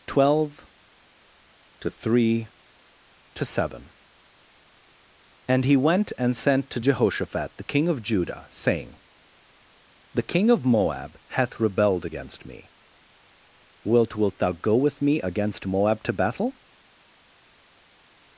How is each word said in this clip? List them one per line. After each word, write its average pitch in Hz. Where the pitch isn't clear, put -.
Twelve 147
to 85
three 113
to -
seven 69
And 127
he 139
went 165
and 123
sent 135
to -
Jehoshaphat 107
the -
king 151
of 143
Judah, -
saying, -
The 120
king 202
of 165
Moab 82
hath -
rebelled 98
against 71
me: 60
wilt 113
wilt 104
thou 92
go 104
with 139
me 143
against 101
Moab 101
to 110
battle? 117